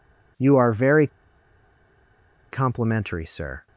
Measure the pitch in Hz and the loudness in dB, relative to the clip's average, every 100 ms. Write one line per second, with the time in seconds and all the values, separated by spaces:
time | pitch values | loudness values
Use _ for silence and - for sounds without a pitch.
0 | _ _ _ _ 131 139 120 107 131 151 | _ _ _ _ 2 4 4 2 2 2
1 | 147 _ _ _ _ _ _ _ _ _ | 2 _ _ _ _ _ _ _ _ _
2 | _ _ _ _ _ - 131 120 113 113 | _ _ _ _ _ -4 -4 -2 -2 -2
3 | 101 87 80 - 73 65 _ | -4 -8 -10 -10 -10 -12 _